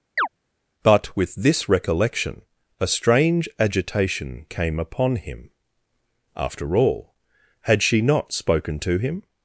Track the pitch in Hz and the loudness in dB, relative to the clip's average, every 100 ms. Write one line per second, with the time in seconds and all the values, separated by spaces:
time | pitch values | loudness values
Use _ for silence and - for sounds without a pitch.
0 | _ - 988 _ _ _ _ _ 110 104 | _ -6 -6 _ _ _ _ _ 4 4
1 | - - 90 - 117 165 - 92 - 82 | 2 -4 -4 0 0 0 2 0 2 0
2 | 113 - - - _ _ _ _ 95 - | 0 -2 -8 -10 _ _ _ _ -4 0
3 | - 120 160 170 165 - 110 98 - 107 | 4 4 4 0 -2 -2 0 0 -2 -2
4 | 98 - 69 62 - - 82 78 80 - | -2 -2 -8 -12 -12 -4 -2 -2 -4 -2
5 | 131 120 - 58 58 _ _ _ _ _ | -2 -2 -6 -14 -16 _ _ _ _ _
6 | _ _ _ - 65 - 73 95 127 57 | _ _ _ -6 -6 -4 0 2 2 0
7 | - _ _ _ _ _ - 107 - 110 | -10 _ _ _ _ _ 0 2 4 2
8 | 120 147 - - - 80 - 76 - 90 | 2 0 -2 -6 0 0 0 -6 -2 -2
9 | 127 175 _ _ | -2 -6 _ _